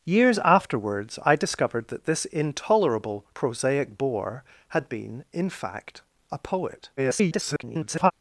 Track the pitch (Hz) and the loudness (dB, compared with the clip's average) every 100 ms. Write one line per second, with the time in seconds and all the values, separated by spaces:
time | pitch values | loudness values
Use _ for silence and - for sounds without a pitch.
0 | - 202 254 214 165 190 - 120 104 101 | 2 4 4 4 6 6 4 -4 -2 -4
1 | 104 - 147 147 185 - 131 117 113 - | -6 -2 4 4 2 -2 -2 -2 -6 -6
2 | - 160 - 160 151 - - 214 170 110 | -4 -2 -4 -4 -4 -4 2 4 4 2
3 | 107 104 _ - 135 117 131 139 131 104 | -2 -8 _ -4 -4 0 0 0 -2 -2
4 | 135 110 98 123 _ _ _ 160 135 110 | -2 -2 -4 -8 _ _ _ -4 -4 -8
5 | 107 117 - 175 185 - 95 90 - - | -8 -12 -10 -4 -4 -4 -10 -10 -16 -20
6 | _ _ _ 143 - 190 156 - - - | _ _ _ -12 -6 -4 -4 -10 -14 -4
7 | 135 - 190 165 - 151 120 160 143 165 | -2 2 0 0 -4 -8 -6 -8 -6 2
8 | 185 _ | 2 _